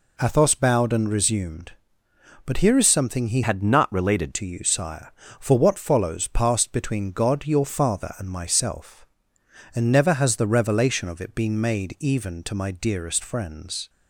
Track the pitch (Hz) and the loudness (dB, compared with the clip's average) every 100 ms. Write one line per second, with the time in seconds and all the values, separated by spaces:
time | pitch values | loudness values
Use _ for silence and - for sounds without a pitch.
0 | _ - 120 - 151 135 127 120 120 117 | _ -2 0 4 4 4 4 2 2 0
1 | 107 104 - 110 90 80 87 - _ _ | 0 0 0 0 -4 -10 -16 -20 _ _
2 | _ _ _ - - 127 190 262 - 156 | _ _ _ -16 0 4 6 6 4 4
3 | 127 131 117 127 113 98 101 139 - 92 | 0 -2 0 0 0 0 4 4 4 0
4 | 92 104 73 - 95 87 - - 82 78 | 0 0 -2 -6 -10 -6 -4 -2 -4 -12
5 | - _ - - - 127 175 - - - | -16 _ -20 -14 2 4 4 2 0 0
6 | 87 82 - - 117 120 - 87 - 107 | 0 -4 -2 0 2 0 -2 -4 -4 -6
7 | 98 90 113 143 139 147 139 - 135 98 | -6 0 0 0 0 0 0 0 0 0
8 | 82 - 95 92 85 - 113 80 - - | -8 -10 -8 -8 -2 -2 -2 -8 -16 -20
9 | - _ _ _ _ - - 120 117 135 | -20 _ _ _ _ -20 -8 -2 4 4
10 | 151 139 135 - 107 117 113 107 131 - | 4 2 0 0 2 2 2 0 0 -2
11 | 90 85 98 - 110 107 117 107 92 - | -8 -10 -8 -4 -2 -2 -2 -4 -6 -6
12 | 147 135 98 87 - 101 98 92 113 95 | -4 -2 -4 -10 -8 -6 -6 -4 -4 -4
13 | 85 - - 123 90 78 78 - - _ | -4 -8 -6 -8 -6 -12 -12 -12 -12 _